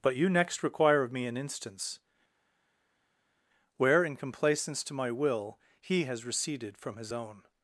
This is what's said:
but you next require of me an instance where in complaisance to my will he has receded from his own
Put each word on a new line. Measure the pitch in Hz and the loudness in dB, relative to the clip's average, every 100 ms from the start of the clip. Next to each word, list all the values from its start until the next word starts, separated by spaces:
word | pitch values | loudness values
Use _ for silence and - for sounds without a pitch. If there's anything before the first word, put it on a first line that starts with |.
but | 135 | 0
you | 127 180 | 2 2
next | 175 175 - | 4 2 -2
require | 151 - 156 147 | -4 4 6 6
of | 123 | 2
me | 127 123 | -2 -4
an | 123 | -4
instance | 139 - 113 98 - - _ _ _ _ _ _ _ _ _ _ _ _ _ _ _ _ _ _ | -6 -8 -12 -10 -10 -10 _ _ _ _ _ _ _ _ _ _ _ _ _ _ _ _ _ _
where | 131 160 | 4 6
in | 170 135 | 4 -4
complaisance | 135 - 151 151 - 139 | -8 0 2 2 -2 -8
to | - | -6
my | 139 127 | -4 -4
will | 120 147 113 104 - _ _ | 0 0 0 -4 -12 _ _
he | - 185 | -2 0
has | 135 117 120 | 0 -6 -4
receded | - - 139 110 101 | -4 -4 -6 -8 -10
from | 135 107 | -12 -10
his | 110 | -8
own | 120 113 104 _ _ | -8 -8 -14 _ _